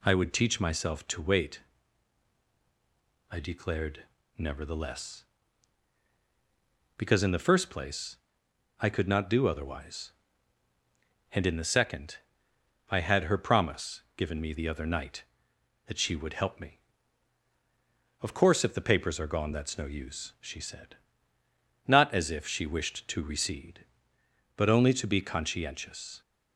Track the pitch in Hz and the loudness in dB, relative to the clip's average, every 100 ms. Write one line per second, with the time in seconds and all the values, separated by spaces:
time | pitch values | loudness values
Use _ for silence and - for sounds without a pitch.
0 | - 95 87 - 117 - 87 80 85 78 | 6 4 4 2 0 2 -2 0 -4 -6
1 | - - 78 98 73 - _ _ _ _ | -8 -6 2 4 2 -10 _ _ _ _
2 | _ _ _ _ _ _ _ _ _ _ | _ _ _ _ _ _ _ _ _ _
3 | _ _ _ 85 76 85 - 80 78 71 | _ _ _ -8 -8 -6 -4 -2 -4 -8
4 | - _ _ - 78 71 73 80 73 62 | -20 _ _ -6 -6 -4 -6 -4 -6 -8
5 | - - _ _ _ _ _ _ _ _ | -12 -16 _ _ _ _ _ _ _ _
6 | _ _ _ _ _ _ _ _ _ - | _ _ _ _ _ _ _ _ _ -8
7 | - 104 95 87 - 185 - - 69 - | 4 4 4 2 4 4 2 -8 -8 -8
8 | - - _ _ _ _ _ _ 107 - | -12 -14 _ _ _ _ _ _ 0 0
9 | 95 101 95 117 120 73 67 67 69 - | 2 0 2 2 2 0 -8 -12 -14 -16
10 | - _ _ _ _ _ _ _ _ _ | -16 _ _ _ _ _ _ _ _ _
11 | _ _ _ 101 90 82 82 127 120 78 | _ _ _ 0 0 0 0 0 0 -4
12 | 73 - _ _ _ _ _ _ _ 95 | -12 -18 _ _ _ _ _ _ _ -2
13 | 85 98 82 101 - 113 82 - - - | 4 2 4 -2 4 4 4 -4 -12 -14
14 | _ - 85 80 80 78 80 80 80 85 | _ -6 -4 -2 -4 -4 -4 -4 -2 -2
15 | 76 - - _ _ _ _ _ - - | -4 -14 -20 _ _ _ _ _ -10 -4
16 | - 82 78 - 95 - - _ _ _ | -2 -2 -6 -2 -4 -4 -16 _ _ _
17 | _ _ _ _ _ _ _ _ _ _ | _ _ _ _ _ _ _ _ _ _
18 | _ _ 110 - 185 165 110 - - 95 | _ _ -8 4 6 6 0 -2 2 2
19 | 87 80 76 80 76 76 73 - 71 73 | 2 -4 -4 -4 -4 -6 -8 -8 -8 -8
20 | 65 - - _ - 80 - - 76 - | -10 -12 -14 _ -14 -12 -12 -14 -20 -20
21 | _ _ _ _ _ _ _ _ - 139 | _ _ _ _ _ _ _ _ 6 6
22 | 147 101 82 76 - - 78 80 - - | 8 2 -2 -4 -6 -6 -2 -2 -4 -8
23 | - - 73 76 - - 85 - - _ | -8 -6 -6 -4 -4 -6 -10 -20 -20 _
24 | _ _ _ _ _ - 104 113 127 127 | _ _ _ _ _ 0 6 8 6 4
25 | 101 98 - 85 78 90 76 71 - - | 0 0 0 -4 -2 -4 -6 -8 -12 -12
26 | - - _ _ _ | -14 -16 _ _ _